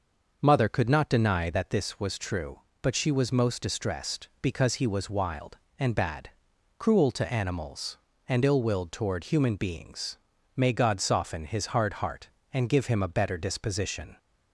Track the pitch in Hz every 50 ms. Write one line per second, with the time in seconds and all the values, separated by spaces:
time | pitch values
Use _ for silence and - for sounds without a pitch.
0 | _ _ _ _ _ _ _ _ - 143 147 - 117 104 - - 120 113 139 151
1 | 143 _ - 117 110 107 95 87 85 85 80 95 90 _ - 104 - - - _
2 | 104 95 - - - - 117 92 76 69 65 - _ _ _ _ - 135 - -
3 | - 160 143 135 127 110 131 123 120 123 - - - 104 - - - 110 82 69
4 | - - - - - _ _ _ - - - - 131 120 - - 135 113 98 101
5 | 92 - 101 98 95 87 78 73 - - - _ _ _ _ - 139 123 107 113
6 | 95 82 - 135 - - _ _ _ _ _ _ _ _ _ _ - 220 220 202
7 | 151 127 - - - 80 - 113 98 90 90 87 76 71 - - - - - _
8 | _ _ _ _ _ - 131 123 127 139 143 135 113 113 104 92 90 85 - -
9 | 113 98 92 90 - - 165 156 135 123 104 90 - 92 82 71 - - - -
10 | - - - _ _ _ _ _ _ _ _ - 131 127 117 - 127 113 104 92
11 | - - 123 95 80 - - 82 80 76 110 104 98 - - 123 110 101 - -
12 | - 87 - - - - _ _ _ _ - 131 127 110 143 139 117 - 120 101
13 | 95 87 - 110 101 92 92 85 87 98 - - - 113 90 101 95 - - -
14 | 78 - - _ _ _ _ _ _ _